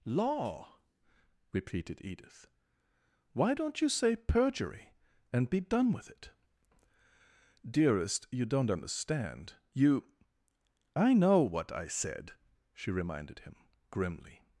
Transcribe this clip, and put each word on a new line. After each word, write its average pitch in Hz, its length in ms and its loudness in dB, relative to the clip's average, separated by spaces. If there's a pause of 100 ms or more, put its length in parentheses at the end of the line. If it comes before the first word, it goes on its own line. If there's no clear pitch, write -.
"Law!" 160 720 -4 (720)
repeated - 520 -6
Edith. - 440 -14 (840)
"Why 190 200 0
don't 311 280 -4
you 311 80 2
say 233 260 0
perjury, 226 760 -2 (380)
and 123 180 0
be 185 100 0
done 233 320 0
with - 180 -4
it?" - 220 -20 (1400)
"Dearest, 117 640 2
you 123 140 -2
don't 123 260 0
understand. 92 840 -6 (180)
You" 139 320 4 (880)
"I 240 180 4
know 190 300 8
what 82 280 -2
I 85 160 -6
said," - 460 -6 (400)
she - 180 -8
reminded 78 480 -4
him, - 160 -20 (360)
grimly. 90 500 -6 (180)